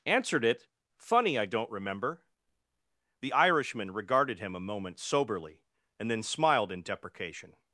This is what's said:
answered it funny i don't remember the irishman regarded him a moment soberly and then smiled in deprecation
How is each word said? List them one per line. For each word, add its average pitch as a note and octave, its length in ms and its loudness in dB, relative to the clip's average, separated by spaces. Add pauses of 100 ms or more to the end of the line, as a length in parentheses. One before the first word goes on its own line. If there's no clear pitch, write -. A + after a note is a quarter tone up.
answered F3 380 2
it A#2 240 2 (300)
funny A3 400 2
i G#2+ 60 2
don't A2+ 260 -2
remember G2+ 560 -6 (920)
the C3 140 -6
irishman C#3 580 4
regarded A#2 480 0
him F#2 160 -6
a F2+ 40 -8
moment F#2+ 380 -8
soberly G2 680 -2 (340)
and A2+ 100 -4
then A2+ 140 -2
smiled C#3+ 480 2
in F2+ 100 -8
deprecation F2+ 760 -10 (160)